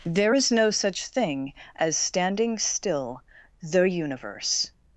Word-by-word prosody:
There 200 +8 +3
is 275 -1 +4
no 220 -2 +4
such 200 -2 -1
thing 140 - -3 0.2
as 160 -1 +1
'standing 200 +5 0
still' 135 - -2 0.4
the 180 +3 +3
Universe. 135 - -2
180 Hz, 120 wpm, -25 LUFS, 145-215 Hz, 0.4 s, is